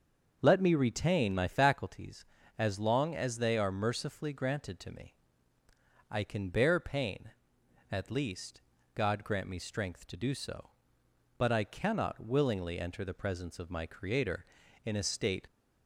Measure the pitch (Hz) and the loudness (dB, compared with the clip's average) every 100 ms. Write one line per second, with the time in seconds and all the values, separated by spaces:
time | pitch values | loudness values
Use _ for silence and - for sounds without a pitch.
0 | _ _ _ _ 131 190 185 160 123 - | _ _ _ _ 6 8 6 6 4 2
1 | 156 180 107 95 90 - 139 131 101 - | 2 4 2 2 0 4 4 4 -6 -10
2 | 95 - - _ - - 110 98 107 120 | -14 -16 -20 _ -20 -2 0 2 2 4
3 | 156 143 127 117 117 113 101 95 110 120 | 2 -2 -4 0 2 2 2 2 0 -2
4 | 143 - 151 139 131 139 - 90 - - | -8 -6 -8 -4 -2 -2 -6 -10 -12 -12
5 | - _ _ _ _ _ _ _ _ _ | -16 _ _ _ _ _ _ _ _ _
6 | _ 107 104 104 95 107 139 175 - 139 | _ -4 -4 -4 0 4 4 4 0 -2
7 | 117 - - - _ _ _ _ _ 98 | -2 -6 -14 -20 _ _ _ _ _ -6
8 | - 120 135 90 - - _ _ _ - | -2 -4 -2 -6 -12 -16 _ _ _ -2
9 | 104 107 - 101 95 90 - - 95 - | 0 0 -2 -4 -2 -8 -6 -4 -4 -6
10 | - 90 123 143 - - - _ _ _ | -14 -4 -4 -4 -8 -10 -14 _ _ _
11 | _ _ _ _ 120 113 104 - 196 214 | _ _ _ _ 2 2 0 -4 -2 0
12 | 101 - 110 135 139 98 87 87 87 - | -2 -4 -2 2 2 0 -2 -4 -6 -4
13 | 92 87 101 90 87 - 85 85 82 - | -8 -4 -4 -4 -6 -10 -6 -6 -6 -8
14 | 92 131 107 85 - - - - 113 104 | -2 0 0 -4 -8 -20 -20 -10 -4 -2
15 | 98 - 107 92 - _ _ _ | -2 -2 0 -2 -6 _ _ _